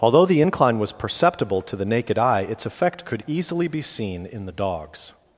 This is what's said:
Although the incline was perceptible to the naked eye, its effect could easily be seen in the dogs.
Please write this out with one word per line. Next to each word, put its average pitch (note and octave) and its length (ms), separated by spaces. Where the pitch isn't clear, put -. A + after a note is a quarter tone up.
Although C#3 240
the F3+ 160
incline C3+ 400
was G#2 140
perceptible G#2+ 680
to - 120
the G2 100
naked A2 320
eye, A2+ 240
its A2 240
effect - 400
could A#2 220
easily E3+ 400
be D#3 140
seen F#2+ 440
in G2 200
the F#2 80
dogs. E2 600